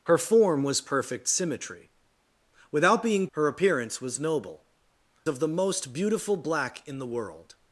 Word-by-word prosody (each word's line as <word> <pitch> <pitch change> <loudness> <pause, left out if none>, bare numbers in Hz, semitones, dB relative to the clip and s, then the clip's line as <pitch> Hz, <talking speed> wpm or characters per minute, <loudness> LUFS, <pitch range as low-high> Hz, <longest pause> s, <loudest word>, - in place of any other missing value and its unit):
Her 170 0 +6
form 190 -9 +4
was 140 -1 +1
perfect - - -4
symmetry. - - -1 0.8
Without 220 +10 +5
being 205 -5 +1
her 150 -1 +1
appearance 145 - 0
was 130 +1 -5
noble. 155 +1 -4 0.6
Of 150 -5 -2
the 160 - 0
most 185 -4 -1
beautiful 205 - -1
black 155 -7 -4
in 140 -2 -10
the 130 - -8
world. 110 -9 -9
155 Hz, 150 wpm, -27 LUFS, 130-190 Hz, 0.8 s, Her